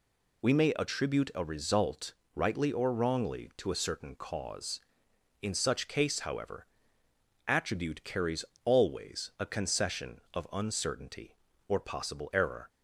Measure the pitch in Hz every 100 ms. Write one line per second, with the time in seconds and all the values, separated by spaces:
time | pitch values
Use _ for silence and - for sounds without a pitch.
0 | _ _ _ _ 113 147 156 - 92 -
1 | 139 139 139 - 80 78 73 104 82 -
2 | - _ _ - 90 120 147 120 127 117
3 | 120 127 101 64 60 - 98 87 - 80
4 | 71 67 - 80 62 50 - - _ _
5 | _ _ _ _ 104 92 - 120 - -
6 | 147 - - 60 - 52 - _ _ _
7 | _ _ _ _ - 143 - 92 85 76
8 | - 98 85 80 - _ - 127 82 64
9 | 50 - - - 101 110 95 - 98 -
10 | 64 58 _ 90 78 95 107 - - 62
11 | 69 - 57 _ _ _ - 98 - 73
12 | - 73 73 95 80 60 - _